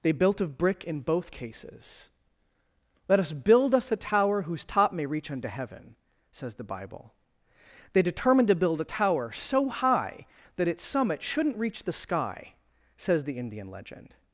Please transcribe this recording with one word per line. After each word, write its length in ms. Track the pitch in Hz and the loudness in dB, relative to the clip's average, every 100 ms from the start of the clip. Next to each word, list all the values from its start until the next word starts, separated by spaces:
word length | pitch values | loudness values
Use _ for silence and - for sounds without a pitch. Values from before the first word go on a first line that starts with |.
They 100 | 165 | 0
built 300 | 147 185 202 | 4 2 2
of 160 | 175 131 | -4 0
brick 260 | 180 185 | 0 0
in 180 | - 151 | -6 -6
both 300 | 127 170 - | -2 -2 -2
cases. 760 | - 120 - - - - - - _ _ _ _ _ _ _ _ _ - | -12 -12 -12 -16 -16 -18 -18 -20 _ _ _ _ _ _ _ _ _ 2
"Let 120 | 196 | 2
us 140 | 156 | 2
build 420 | 151 156 240 269 | -2 6 6 8
us 160 | 254 - | 2 2
a 40 | |
tower 480 | 220 - 208 202 208 | -6 0 2 2 0
whose 220 | 160 165 | -4 -8
top 280 | - 196 208 | -2 2 2
may 120 | 175 | 2
reach 240 | 143 151 147 | -4 -4 -6
unto 180 | 135 117 | -8 -6
heaven," 480 | 107 127 120 123 117 _ _ _ | -8 -10 -12 -18 -20 _ _ _
says 240 | - 127 | -12 -12
the 80 | 107 | -10
Bible. 500 | 101 95 98 - 110 _ _ _ _ _ - - - | -10 -10 -10 -14 -18 _ _ _ _ _ -20 -20 0
"They 80 | 185 | 2
determined 460 | 175 - 254 262 226 | 2 2 4 6 6
to 80 | |
build 260 | 175 180 156 | 4 2 0
a 40 | |
tower 460 | 160 - 202 156 117 | -4 0 2 2 -2
so 380 | - - 269 269 | -8 -2 0 0
high 560 | - 262 226 104 - - - - | 0 2 2 0 -10 -20 -20 -16
that 120 | - 175 | -2 -2
its 160 | 165 | -2
summit 380 | - 277 233 151 | -2 0 0 -2
shouldn't 360 | - - 311 214 | -4 0 0 0
reach 280 | 226 - | -4 -4
the 80 | - | -8
sky," 640 | - - 170 113 - - _ _ _ _ _ | -6 -4 -2 -2 -8 -16 _ _ _ _ _
says 280 | - 165 | 0 0
the 140 | 139 123 | 0 -6
Indian 320 | 120 107 95 | -6 -8 -10
legend. 460 | 95 - - - _ _ | -12 -14 -18 -20 _ _